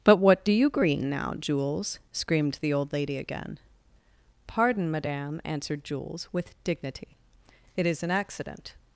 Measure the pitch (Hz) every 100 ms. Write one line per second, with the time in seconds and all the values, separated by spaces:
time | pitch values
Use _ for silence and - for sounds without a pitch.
0 | - 196 196 190 - 208 285 - 185 139
1 | 135 143 - - - 143 139 160 208 -
2 | _ - - 160 147 - 151 143 143 147
3 | 143 135 - 139 - - - _ _ _
4 | _ _ _ _ - - 240 220 170 156
5 | 147 143 143 156 - 151 - 147 - 143
6 | - 170 - 180 170 - - 165 135 -
7 | - - _ _ - - _ - 175 156
8 | 170 190 202 - - - - - _